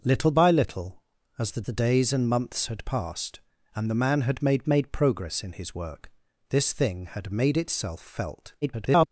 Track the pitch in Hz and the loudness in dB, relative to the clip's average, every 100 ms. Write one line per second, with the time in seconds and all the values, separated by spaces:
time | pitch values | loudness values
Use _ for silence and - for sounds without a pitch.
0 | 123 131 160 151 175 160 113 - 90 - | 2 2 4 6 6 6 2 -4 -10 -12
1 | _ _ _ - 113 - 101 110 117 127 | _ _ _ -6 -6 -4 -6 -2 2 2
2 | 127 139 120 120 123 - - 113 - 131 | 2 0 2 0 -2 -6 -6 -6 -4 -4
3 | 85 82 - - _ _ _ 107 110 113 | -4 -8 -12 -14 _ _ _ -4 -2 0
4 | 131 147 123 131 143 135 147 143 139 - | 2 2 0 0 0 0 2 0 0 2
5 | 143 113 85 - 95 85 90 87 82 73 | 2 2 -6 -8 -8 -10 -10 -8 -8 -10
6 | - _ _ _ _ 139 - - 127 90 | -18 _ _ _ _ 0 0 0 -2 -2
7 | 92 107 92 101 139 147 165 - 98 82 | -8 -8 -4 0 2 2 -4 -6 -6 -8
8 | - - 90 - - _ 147 117 117 139 | -10 -6 -6 -8 -20 _ -6 -4 4 4
9 | - | 6